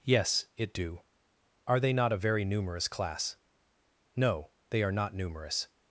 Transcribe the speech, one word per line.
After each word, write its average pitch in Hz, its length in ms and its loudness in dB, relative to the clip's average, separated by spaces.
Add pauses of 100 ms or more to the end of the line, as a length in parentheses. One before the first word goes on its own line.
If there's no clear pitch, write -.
Yes, 123 440 2 (100)
it 110 160 -4
do. 85 280 -6 (640)
Are 127 120 4
they 131 140 2
not 123 180 2
a 107 60 2
very 107 260 2
numerous 95 440 -2
class? - 500 -4 (800)
No, 110 340 0 (220)
they 110 120 2
are 98 80 2
not 104 220 0
numerous. 80 540 -6 (240)